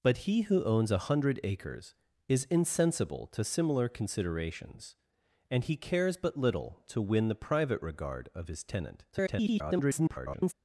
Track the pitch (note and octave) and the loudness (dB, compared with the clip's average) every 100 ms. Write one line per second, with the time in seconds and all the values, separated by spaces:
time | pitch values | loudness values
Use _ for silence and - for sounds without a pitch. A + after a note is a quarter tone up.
0 | B2+ B2+ - A3+ G#3 F#3+ - A2 A2 F#2+ | 2 2 0 0 4 2 4 4 4 0
1 | - D3 C#3 C3 G2 G2 - - - _ | 2 2 2 0 -4 -4 -6 -10 -14 _
2 | _ _ - C3 - E3+ E3+ - E3+ D#3+ | _ _ 0 0 2 2 2 2 2 2
3 | E2 C2+ A#1 - G#2 - E3 C3+ A#2+ - | -4 -4 -8 -4 -2 0 0 2 0 -2
4 | G#2+ - F2+ E2 E2 - - - - _ | -4 -2 -2 -2 -4 -6 -14 -16 -20 _
5 | _ _ _ _ _ B2+ A#2+ D#3 - F3 | _ _ _ _ _ -2 -2 -6 -2 0
6 | F#3 F3 E3+ C#3+ B2+ F2+ A1+ - - A#2 | 0 0 -4 2 2 2 -6 -14 -6 -4
7 | G2+ A2 A2 G#2+ - D3+ D3 G#2 D#2+ D#2 | 2 2 2 -2 -2 0 0 -2 -4 -6
8 | D2 B1+ A#1+ - E2+ D#2+ - G2 B1+ G1+ | -8 -8 -10 -10 -10 -10 -6 -6 -6 -10
9 | - - F#3+ - A3 G#3+ - F#3 C#3 C3+ | -10 -4 -2 0 0 0 2 2 2 4
10 | D#3+ - - - F3+ - | 2 2 -8 0 0 0